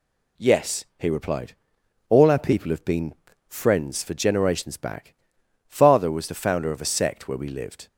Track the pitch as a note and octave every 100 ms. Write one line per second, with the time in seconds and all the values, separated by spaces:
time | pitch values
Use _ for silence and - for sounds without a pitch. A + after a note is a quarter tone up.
0 | _ _ _ _ A#2 G2 - - - _
1 | F2 D#2 - C#2+ A#1+ _ _ _ _ _
2 | _ A#2+ D#3 C#3+ - G#2+ E2 D#2+ - E2+
3 | D#2+ - _ _ _ - A#2+ F#2 C#2+ -
4 | - E2+ G#2 G2+ F#2+ E2+ - - B1 G#1
5 | _ _ _ _ _ _ _ - D3 C3
6 | F2 D#2+ - E2+ G#2 F2+ D#2+ D2 D2+ -
7 | F2 - - C2 C#2 C2+ G#1+ - -